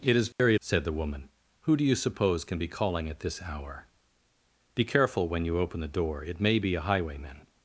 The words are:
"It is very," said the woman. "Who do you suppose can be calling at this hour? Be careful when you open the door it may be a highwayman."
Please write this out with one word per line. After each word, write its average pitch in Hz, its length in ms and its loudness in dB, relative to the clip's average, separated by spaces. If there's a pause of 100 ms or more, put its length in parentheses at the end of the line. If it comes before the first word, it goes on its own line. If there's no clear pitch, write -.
"It 123 120 4
is 117 140 2
very," 117 300 4
said 85 240 0
the 80 80 -2
woman. 73 380 -6 (320)
"Who 156 160 2
do 143 40 0
you 135 140 4
suppose 95 480 0
can 87 160 -6
be 85 80 -4
calling 85 420 -2
at 76 120 -8
this - 240 -6
hour? 71 420 -10 (880)
Be 120 100 2
careful 120 440 2
when 85 180 -2
you 85 140 0
open 85 220 -2
the 78 160 -4
door 78 260 -2
it 85 160 -8
may 107 180 4
be 95 160 0
a 82 80 -2
highwayman." 76 640 -4 (180)